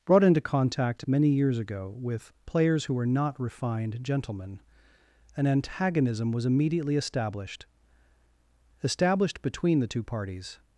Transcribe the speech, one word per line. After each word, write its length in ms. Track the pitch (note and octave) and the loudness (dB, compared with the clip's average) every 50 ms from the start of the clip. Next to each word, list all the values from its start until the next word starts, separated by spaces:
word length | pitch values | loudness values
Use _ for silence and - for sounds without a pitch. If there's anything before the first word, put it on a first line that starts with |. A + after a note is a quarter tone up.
| _ | _
Brought 200 | - F3+ G3 G3 | 6 6 8 8
into 180 | F#3 E3+ D#3 | 8 6 6
contact 680 | - - - C3+ C3 B2+ - - B2+ A#2+ A#2 - - | 2 0 0 2 2 2 2 0 -2 -2 -2 -4 -2
many 220 | - C3 C#3+ D3+ D3 | 0 2 4 4 4
years 300 | C#3+ C#3 C#3 C3+ B2 A#2 | 4 4 2 2 0 -2
ago 340 | A2 G2+ G#2 G2 F#2+ F#2+ G#2 | -4 -6 -8 -8 -8 -10 -10
with 360 | B2 B2+ A#2+ A#2+ A2 - - _ _ _ | -8 -6 -6 -6 -6 -8 -14 _ _ _
players 380 | - - E3 D#3+ E3 D#3+ D3+ - | -2 0 2 4 4 2 0 0
who 100 | - C3 | -2 -2
were 100 | B2 A#2+ | 0 0
not 340 | A#2+ B2+ C#3 D3 D3 C3 - | 2 2 2 0 -2 -4 -6
refined 600 | B2+ A#2 - - C3 A#2+ A2+ A2+ A2+ A2 G#2+ A#2+ | -8 -8 -6 -6 -4 -4 -2 -2 -4 -4 -6 -6
gentlemen, 600 | B2+ C#3 C#3 C#3 - - G#2 F#2+ F#2 G2 G2 G2 _ _ _ _ _ _ _ _ _ _ _ _ _ _ _ | -6 -4 -4 -4 -4 -6 -10 -10 -10 -12 -14 -14 _ _ _ _ _ _ _ _ _ _ _ _ _ _ _
an 100 | - C#3 | 0 0
antagonism 840 | C#3 C#3 C#3 C3 - - - F#3 F#3+ E3+ D#3 C3+ B2 A#2 G#2+ A#2 A#2 | 2 2 2 0 -2 -6 -2 -2 0 2 2 0 0 0 -2 -2 -2
was 140 | A#2 A#2+ A#2 | -2 0 0
immediately 500 | B2+ B2+ C#3 D3+ D#3 D#3+ E3+ C#3+ D3 D3 | 2 2 2 2 2 0 -2 -2 0 -2
established 680 | D3 - - - C3 A2+ G#2+ G2 G2+ G2 F#2 - - - _ _ _ _ _ _ _ _ _ _ _ _ _ _ _ _ _ _ _ _ _ _ _ | -2 -2 -2 -4 -4 -4 -4 -6 -8 -10 -12 -14 -16 -18 _ _ _ _ _ _ _ _ _ _ _ _ _ _ _ _ _ _ _ _ _ _ _
established 640 | - C3 - - F3+ F3+ F#3+ G3 G3+ F3 - - | -4 -4 0 2 2 2 4 2 0 -2 -2 -6
between 380 | - C3+ - - - F3 E3 D3 | -6 -6 -6 0 0 2 4 2
the 80 | B2 A2 | 2 0
two 160 | - A#2+ G#2+ | -4 -6 -6
parties. 560 | - A#2+ A2 G2+ F#2+ F#2 F#2 F#2 - - - _ _ _ | -6 -8 -8 -6 -8 -8 -10 -12 -16 -18 -18 _ _ _